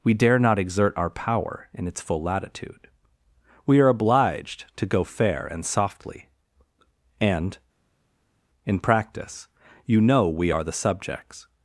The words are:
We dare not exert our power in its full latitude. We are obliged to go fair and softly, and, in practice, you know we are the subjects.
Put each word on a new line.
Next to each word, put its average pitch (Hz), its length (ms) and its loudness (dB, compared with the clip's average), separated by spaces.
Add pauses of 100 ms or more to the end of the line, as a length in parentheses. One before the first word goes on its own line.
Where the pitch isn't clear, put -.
We 117 100 4
dare 120 260 4
not 113 180 4
exert 98 400 0
our 85 120 -2
power - 640 -6
in 90 140 -8
its - 140 -10
full 80 220 -6
latitude. - 640 -8 (760)
We 139 140 4
are 135 100 6
obliged 113 760 0 (120)
to - 80 -2
go 95 180 0
fair 85 420 -2
and 82 200 -10
softly, - 640 -6 (920)
and, 95 380 0 (1080)
in 98 160 0
practice, - 680 -2 (380)
you 110 160 4
know 117 280 4
we 85 220 0
are 80 160 0
the 80 80 -6
subjects. - 760 -6 (180)